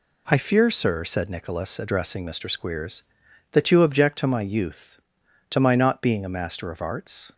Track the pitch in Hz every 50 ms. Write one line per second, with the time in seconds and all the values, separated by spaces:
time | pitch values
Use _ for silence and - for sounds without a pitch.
0 | _ _ _ _ _ - 147 135 - - 196 208 233 240 - - - 101 85 80
1 | 82 - - 104 87 98 92 82 _ - 90 85 92 - - - 110 104 101 95
2 | 90 - - 101 87 82 78 - - 92 - - - 90 82 78 78 85 - -
3 | _ _ _ _ _ _ - _ _ _ - 151 - - 185 175 170 151 135 139
4 | 143 147 - - - 131 127 117 104 95 101 110 95 80 - - - - _ _
5 | _ _ _ _ _ _ _ _ _ _ - 139 135 127 123 123 131 131 - _
6 | - 123 113 101 95 92 92 90 87 85 - - - 87 82 - 85 82 104 139
7 | _ - - - - - _